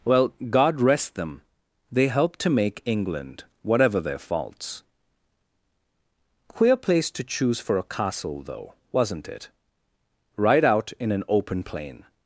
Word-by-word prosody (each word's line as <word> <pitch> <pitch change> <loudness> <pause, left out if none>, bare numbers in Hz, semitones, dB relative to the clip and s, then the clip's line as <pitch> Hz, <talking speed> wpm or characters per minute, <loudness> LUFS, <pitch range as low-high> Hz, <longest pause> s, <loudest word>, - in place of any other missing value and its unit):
Well, 130 +1 +4 0.2
God 135 +3 +4
rest 135 +4 +3
them, 80 -6 -8 0.5
they 130 +2 +4
helped 145 +6 0
to 180 - +1
make 105 - 0
England, 90 - -4 0.2
whatever 115 -1 +3
their - - -5
faults. - - -7 1.6
Queer 240 +3 +4
place 175 -9 +1
to 130 - -6
choose 120 -2 -1
for - - -1
a 95 - -3
castle, 70 -1 -5
though, 70 - -13 0.2
wasn't - - -1
it? - - -13 0.9
right 140 +9 +5
out 110 -7 +3
in 115 -3 -2
an 100 -1 -2
open 95 -3 -1
plain." 75 - -11
120 Hz, 135 wpm, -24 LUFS, 95-135 Hz, 1.6 s, right